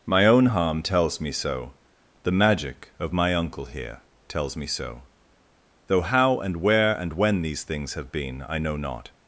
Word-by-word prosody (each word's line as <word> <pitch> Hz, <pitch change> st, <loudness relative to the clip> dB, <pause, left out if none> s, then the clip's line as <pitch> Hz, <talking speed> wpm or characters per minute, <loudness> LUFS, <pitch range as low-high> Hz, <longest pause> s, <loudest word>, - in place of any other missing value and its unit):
My 95 Hz, +2 st, +5 dB
own 125 Hz, +3 st, +8 dB
harm 85 Hz, -9 st, +1 dB
tells 85 Hz, -2 st, +1 dB
me 75 Hz, -2 st, -5 dB
so; 65 Hz, -2 st, -4 dB, 0.5 s
the 90 Hz, -, -1 dB
magic 95 Hz, -7 st, +1 dB
of -, -, -5 dB
my 90 Hz, 0 st, +2 dB
uncle 85 Hz, -4 st, -3 dB
here -, -, -11 dB, 0.3 s
tells 70 Hz, -2 st, -5 dB
me 75 Hz, -, -7 dB
so, 65 Hz, -4 st, -6 dB, 0.8 s
though 95 Hz, -1 st, +3 dB
how 130 Hz, +6 st, +3 dB
and 95 Hz, -3 st, -4 dB
where 110 Hz, +4 st, +4 dB
and 90 Hz, -5 st, -6 dB
when 100 Hz, +1 st, +2 dB
these 75 Hz, -5 st, -4 dB
things 75 Hz, -3 st, -6 dB
have -, -, -9 dB
been 65 Hz, -2 st, -7 dB
I 80 Hz, 0 st, -3 dB
know 80 Hz, -1 st, -3 dB
not. 65 Hz, -5 st, -8 dB
85 Hz, 180 wpm, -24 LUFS, 75-95 Hz, 0.8 s, own